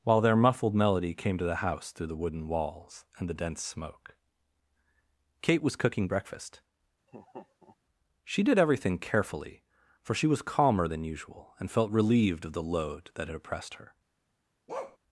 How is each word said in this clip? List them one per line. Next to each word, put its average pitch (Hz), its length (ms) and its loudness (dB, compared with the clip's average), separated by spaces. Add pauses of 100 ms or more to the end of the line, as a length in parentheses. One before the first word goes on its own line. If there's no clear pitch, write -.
While 110 180 4
their 113 140 4
muffled 117 380 4
melody 95 400 2
came 95 240 -2
to 87 80 -2
the 85 120 -2
house 80 340 -4
through 82 160 -8
the 80 80 -8
wooden 80 320 -6
walls 80 580 -6 (140)
and 87 100 -6
the 82 60 -6
dense 82 260 -6
smoke, - 560 -14 (1300)
Kate 165 180 2
was 147 140 0
cooking 113 320 0
breakfast. - 540 -6 (1600)
She - 180 -2
did 226 160 4
everything 127 400 4
carefully, - 640 -2 (400)
for 113 120 -4
she - 120 0
was 147 160 2
calmer 104 460 2
than 80 160 -6
usual, - 540 -12
and 92 120 -8
felt 110 200 2
relieved 107 540 4
of 78 80 -8
the 82 100 -6
load 78 520 -4
that 80 140 -8
had 80 80 -8
oppressed - 380 -10
her. - 200 -20 (1160)